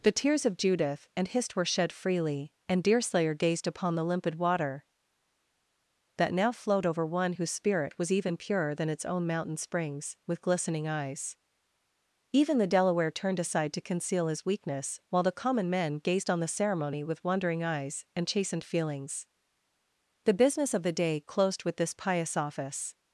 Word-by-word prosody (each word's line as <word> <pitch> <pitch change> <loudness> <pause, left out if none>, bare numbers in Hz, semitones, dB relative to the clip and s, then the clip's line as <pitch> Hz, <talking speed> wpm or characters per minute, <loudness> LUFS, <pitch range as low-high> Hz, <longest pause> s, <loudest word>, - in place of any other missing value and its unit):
The 215 - +8
tears 285 +4 +3
of 195 -7 -1
Judith 165 -7 +1
and 185 0 0
Hist 245 +3 -1
were 180 -2 +1
shed 170 0 +2
freely, 155 -6 -2
and 185 -1 +2
Deerslayer 185 -7 +4
gazed 165 +3 +1
upon 175 +1 -1
the 165 -1 0
limpid 175 -1 -1
water, 160 -5 0 1.3
that - - +2
now 210 +7 +3
flowed 200 -4 +1
over 165 -1 +1
one 180 +2 0
whose 170 -2 -2
spirit 180 -9 0
was 175 +1 -2
even 190 -3 +1
purer 170 -7 -1
than 160 +1 -2
its 155 -1 -3
own 180 0 -1
mountain 165 -1 -2
springs, 150 -3 -4
with 170 -1 -3
glistening 165 -3 0
eyes. 145 -2 -4 1.0
Even 295 0 +5
the 205 - +4
Delaware 175 -4 +4
turned 190 0 -2
aside 160 -3 0
to 180 - -3
conceal 175 -1 -1
his 155 -1 -3
weakness, 145 -9 -3
while 180 0 +3
the 185 - +3
common 220 -3 0
men 165 -5 0
gazed 185 +5 0
on 180 -2 +2
the 165 - -1
ceremony 155 -8 -1
with 160 +1 -5
wondering 180 -2 0
eyes 145 -3 -3
and 175 0 -1
chastened 185 -5 0
feelings. 150 -4 -3 1.0
The 220 - +6
business 275 +1 +4
of 200 - +1
the 180 - +1
day 160 -3 0
closed 190 -1 +1
with 170 -1 -3
this 170 -1 0
pious 170 -5 -1
office. 145 -2 -4
175 Hz, 175 wpm, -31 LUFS, 155-190 Hz, 1.3 s, The